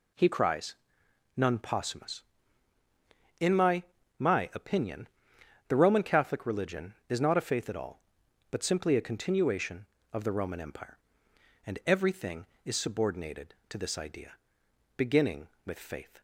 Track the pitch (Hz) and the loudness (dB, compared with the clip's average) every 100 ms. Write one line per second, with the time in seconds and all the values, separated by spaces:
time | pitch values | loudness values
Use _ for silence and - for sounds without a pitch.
0 | _ - 175 - 95 78 - - _ _ | _ 2 2 4 2 2 -6 -16 _ _
1 | _ _ _ - 127 117 - 107 - - | _ _ _ 0 2 2 -2 -4 -4 -10
2 | - - _ _ _ _ _ _ _ _ | -14 -18 _ _ _ _ _ _ _ _
3 | _ _ _ _ 170 190 185 180 - _ | _ _ _ _ 2 6 4 2 -6 _
4 | _ _ 139 165 90 - - 196 107 76 | _ _ 2 2 0 -8 -2 -2 -2 -6
5 | - _ _ _ - _ _ 127 180 214 | -16 _ _ _ -20 _ _ 6 6 6
6 | - 160 139 139 120 104 87 82 90 - | 4 2 2 -4 -2 -4 -4 -8 -12 -18
7 | _ 120 151 170 - 123 110 87 65 - | _ 0 2 2 2 -4 -2 -8 -10 -14
8 | _ _ _ _ _ 127 - 185 170 131 | _ _ _ _ _ -6 0 0 2 2
9 | - 110 - 190 160 95 - 90 104 _ | 0 -6 0 2 2 0 -6 -10 -18 _
10 | _ 110 107 101 95 87 78 - - - | _ -4 -2 -2 -2 -6 -10 -12 -16 -16
11 | _ _ _ _ _ _ - 92 - 190 | _ _ _ _ _ _ -10 -6 0 2
12 | 190 185 95 82 - _ - - - 110 | 2 -2 -8 -8 -14 _ -8 -4 -4 0
13 | 107 90 80 69 76 - _ 107 95 - | -2 -2 -10 -10 -14 -20 _ -8 -6 -6
14 | 76 76 71 - _ _ _ _ _ - | -8 -12 -18 -20 _ _ _ _ _ -4
15 | 127 143 135 71 - _ - 82 - 76 | 2 4 4 -2 -14 _ -12 -12 -10 -12
16 | - - | -14 -20